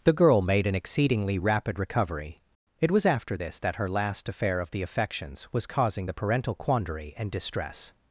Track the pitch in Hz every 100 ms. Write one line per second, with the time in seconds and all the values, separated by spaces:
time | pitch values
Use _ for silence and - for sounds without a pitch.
0 | - 156 170 110 92 101 101 95 - -
1 | 143 117 98 98 98 107 - 92 95 120
2 | 90 78 76 - _ _ _ _ 160 202
3 | 196 127 - 92 82 - 95 - 98 98
4 | 104 101 - - 104 92 87 101 90 -
5 | 107 - 71 67 - 120 - - 117 101
6 | 92 - 104 123 120 98 - 127 87 78
7 | 76 - 107 92 - - 73 - - _
8 | _